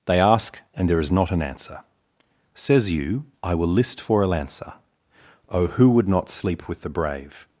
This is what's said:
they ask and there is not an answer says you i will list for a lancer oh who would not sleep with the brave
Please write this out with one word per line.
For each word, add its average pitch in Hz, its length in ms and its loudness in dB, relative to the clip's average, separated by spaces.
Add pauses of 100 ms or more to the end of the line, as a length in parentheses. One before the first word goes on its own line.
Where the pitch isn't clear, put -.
they 90 140 2
ask 107 420 2 (140)
and 90 140 0
there 82 100 4
is 76 120 -2
not 90 200 2
an 87 100 0
answer - 380 -10 (760)
says 120 360 0
you 85 340 -2 (180)
i 92 100 -2
will 85 140 0
list 98 340 0
for 104 220 2
a 95 40 0
lancer 80 460 -6 (720)
oh 90 200 -2
who 123 240 4
would 117 160 4
not 92 200 0
sleep - 400 -6
with - 140 -10
the 78 80 -10
brave 71 580 -8 (120)